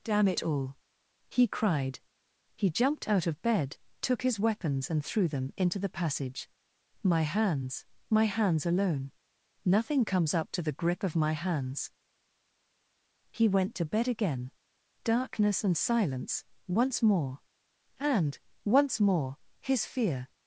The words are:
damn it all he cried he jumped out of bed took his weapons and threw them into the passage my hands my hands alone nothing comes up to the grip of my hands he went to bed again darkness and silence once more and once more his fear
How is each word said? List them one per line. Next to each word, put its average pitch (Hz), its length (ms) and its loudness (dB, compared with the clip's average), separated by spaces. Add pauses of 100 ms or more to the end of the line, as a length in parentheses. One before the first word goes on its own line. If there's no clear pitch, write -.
damn 208 240 2
it 185 140 0
all 139 360 -2 (520)
he 247 180 4
cried 143 520 -2 (580)
he 196 120 0
jumped 269 380 0
out 202 200 2
of 156 140 -4
bed 185 360 0 (240)
took - 220 -2
his 240 160 0
weapons 175 500 -2
and 156 160 -2
threw 196 220 0
them 131 300 -4
into 180 200 0
the 190 160 -4
passage 143 560 -6 (540)
my 170 180 4
hands 156 640 -2 (240)
my 220 160 4
hands 190 400 0
alone 170 460 0 (540)
nothing 226 400 2
comes 170 280 0
up 165 200 -2
to - 80 -4
the 156 160 -4
grip 175 260 -2
of 170 140 -2
my 156 160 2
hands 147 580 -4 (1400)
he 226 180 2
went 190 280 2
to 165 100 -2
bed 220 220 -2
again 139 420 -2 (540)
darkness 226 580 0
and 185 140 2
silence 160 680 -2 (220)
once 240 360 0
more 160 380 2 (600)
and 220 380 0 (260)
once 269 360 2
more 165 360 2 (240)
his 269 240 -2
fear 143 440 -2 (180)